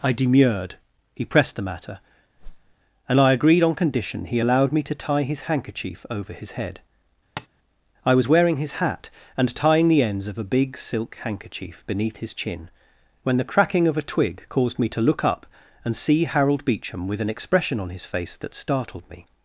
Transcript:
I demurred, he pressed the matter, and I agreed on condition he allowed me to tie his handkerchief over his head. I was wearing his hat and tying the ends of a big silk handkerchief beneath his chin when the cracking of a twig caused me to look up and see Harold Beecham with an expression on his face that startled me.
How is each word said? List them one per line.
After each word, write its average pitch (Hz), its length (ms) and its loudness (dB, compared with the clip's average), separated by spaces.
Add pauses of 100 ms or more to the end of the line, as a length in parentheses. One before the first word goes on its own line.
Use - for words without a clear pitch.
I 131 100 2
demurred, 123 600 4 (380)
he 120 120 -6
pressed - 300 2
the - 60 -6
matter, 98 380 -8 (1080)
and 131 120 6
I 135 140 6
agreed 156 280 6
on 165 120 4
condition 113 500 -2
he 117 160 -2
allowed 127 340 4
me 151 120 0
to 147 120 -6
tie 147 280 -2
his 143 200 -4
handkerchief 131 680 -6
over 104 200 -6
his - 200 -12
head. 95 280 -8 (1300)
I 131 100 4
was 120 120 4
wearing 165 300 4
his 143 160 -6
hat 135 360 -4 (280)
and 127 180 0
tying 160 320 4
the 160 160 4
ends 101 240 -2
of 98 100 -6
a 110 80 -6
big 131 320 0
silk - 460 -6
handkerchief - 640 -10
beneath 107 300 -2
his - 160 -8
chin 85 380 -8 (520)
when 127 140 0
the 127 80 0
cracking 175 420 2
of 156 120 2
a 147 40 -4
twig 95 460 -2
caused 123 300 0
me 117 100 0
to 117 140 -2
look 151 200 2
up 131 220 -2 (400)
and 117 100 -2
see 156 300 2
Harold 143 400 0
Beecham 98 420 -2
with 104 140 -4
an 107 80 -2
expression 147 500 -2
on 92 120 -6
his 90 160 -12
face 87 320 -6
that - 160 -10
startled - 560 -6
me. - 160 -18 (180)